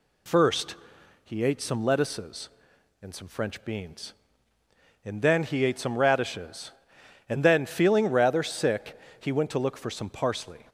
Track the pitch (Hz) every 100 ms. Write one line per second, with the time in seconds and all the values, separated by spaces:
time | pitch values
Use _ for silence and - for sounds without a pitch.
0 | _ _ - 170 147 - - - - -
1 | - _ _ 110 123 143 - 120 113 139
2 | 143 - 85 - - _ _ _ _ _
3 | 98 - 95 - 107 - - 107 87 82
4 | - _ _ _ _ _ _ _ _ _
5 | 101 104 147 165 160 139 131 127 127 117
6 | 135 131 120 - 82 - - _ _ -
7 | - - _ 120 160 160 131 - 175 214
8 | 220 127 123 156 - - 143 107 - -
9 | - - 143 139 151 135 131 - 120 -
10 | 101 - 127 113 - 80 -